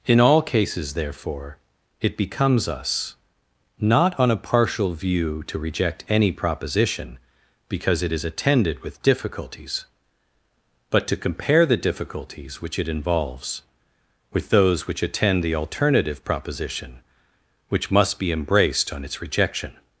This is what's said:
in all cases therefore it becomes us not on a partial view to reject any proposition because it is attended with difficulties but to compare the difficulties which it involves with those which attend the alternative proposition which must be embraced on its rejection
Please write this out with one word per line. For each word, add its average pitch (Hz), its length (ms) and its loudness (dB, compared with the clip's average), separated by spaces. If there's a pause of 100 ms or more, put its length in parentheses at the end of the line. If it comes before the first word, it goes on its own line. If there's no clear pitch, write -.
in 120 140 6
all 143 220 8
cases 87 540 -2
therefore 73 640 -6 (400)
it - 180 -2
becomes 120 500 2
us - 480 -6 (640)
not 131 400 4
on 123 120 4
a 110 60 2
partial 107 560 2
view 82 500 0
to - 160 -6
reject 80 500 -2
any 107 220 4
proposition 78 880 -2 (500)
because 87 320 0
it 87 100 -2
is 80 140 -2
attended 87 560 0
with - 220 -10
difficulties - 840 -2 (1040)
but - 180 2
to - 80 0
compare 147 520 2
the 127 100 2
difficulties 73 840 -6
which - 180 -6
it 80 100 -2
involves 78 720 -2 (720)
with 90 160 -2
those 95 380 4
which - 160 -4
attend 92 400 0
the 80 120 0
alternative 78 680 0
proposition 71 800 -6 (680)
which - 220 -2
must 98 280 4
be 90 120 -2
embraced 80 600 0
on 71 140 -8
its - 160 -10
rejection - 560 -4 (240)